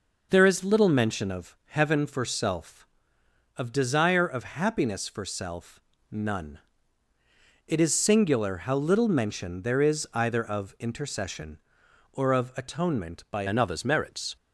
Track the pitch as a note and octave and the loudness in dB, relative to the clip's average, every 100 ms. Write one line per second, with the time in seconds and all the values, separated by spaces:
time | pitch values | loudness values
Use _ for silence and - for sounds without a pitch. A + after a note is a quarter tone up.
0 | _ _ _ F#3+ F#3+ F3+ F#3+ G#3+ G3+ C#3 | _ _ _ 6 6 6 2 4 6 6
1 | A2 - G2 F#2 F2 _ _ D3+ D3+ D3+ | 2 0 -4 -6 -10 _ _ 0 2 2
2 | D3 - A#2+ - G#2+ F2 - - _ _ | 0 -4 -4 -2 -2 -2 -8 -20 _ _
3 | _ _ _ _ _ - B2 C3 B2+ D3 | _ _ _ _ _ -8 -4 -2 0 2
4 | E3+ F3+ F3 B2+ - C3+ G3+ A#3 C3 F#2+ | 4 2 0 -4 -8 -4 -2 0 -2 -2
5 | - - F#2+ - F#2 E2+ - - _ _ | -8 -8 -8 -8 -8 -8 -12 -20 _ _
6 | _ G#2+ G#2+ G2 D2+ D2 _ _ _ _ | _ -6 -4 -4 -8 -16 _ _ _ _
7 | _ _ _ _ _ _ - D#3 E3 - | _ _ _ _ _ _ -4 0 2 2
8 | - G#3+ F#3+ B2 G2+ F#2 B2+ C#3 D3+ G3+ | 4 4 4 2 0 -4 -2 -2 2 2
9 | A#3 D3+ G#2+ - F#2 F2+ G#2+ C3 D3 D3+ | 4 2 0 -4 -8 -6 -2 2 2 0
10 | - A#2 A#2 A#2 A2 G#2 G2 _ A#2 A#2 | -6 -2 0 0 -2 -6 -6 _ -8 -8
11 | C#3+ - F#2 - D#2 D2+ _ _ _ _ | -8 -6 -8 -8 -14 -16 _ _ _ _
12 | _ - C3 C3 B2 - - - F3 C3 | _ -2 2 2 0 -10 -10 -4 -2 -2
13 | E2 E2+ - G#2 G2 A2 G#2 D#2+ A#2 D3 | -4 -12 -8 -4 -2 0 0 -2 -2 -2
14 | - - - - _ | -2 -10 -12 -12 _